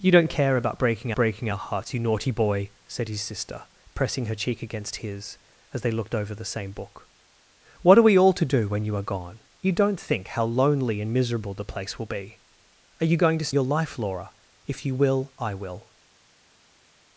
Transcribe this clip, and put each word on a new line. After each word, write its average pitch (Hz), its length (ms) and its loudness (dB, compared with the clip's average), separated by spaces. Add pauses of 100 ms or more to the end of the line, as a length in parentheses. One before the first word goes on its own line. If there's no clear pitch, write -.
"You 185 60 6
don't 170 220 6
care 139 260 2
about 113 220 -2
breaking 117 360 0
breaking 113 360 0
our 101 80 -4
hearts, - 340 -6
you 120 80 -2
naughty 113 300 0
boy!" 101 400 0 (160)
said 113 220 -6
his 104 140 -8
sister, - 420 -10 (320)
pressing 127 300 -2
her 110 100 -4
cheek 117 260 -4
against 110 400 -8
his, 101 340 -10 (380)
as 120 80 -4
they 120 80 0
looked 110 240 -4
over 104 180 -4
the 104 120 -10
same 101 260 -8
book. - 400 -14 (720)
"What 185 160 10
are 233 60 8
we 214 120 8
all 185 180 8
to 160 120 2
do 123 220 2
when 104 160 -2
you 107 120 -2
are 101 60 -2
gone! 95 380 -8 (220)
You 185 100 0
don't 202 260 2
think - 280 -2
how 117 180 -2
lonely 123 560 2
and 107 100 -2
miserable 117 440 0
the 101 100 -8
place - 320 -8
will 113 80 -6
be." 101 360 -10 (600)
"Are 165 60 2
you 160 100 4
going 160 220 2
to 156 120 -6
your 135 160 2
life, 147 320 -2
Laura? 95 340 -6 (340)
If - 200 -8
you 131 100 -2
will, 135 420 0
I 107 160 -4
will. 95 380 -12 (1300)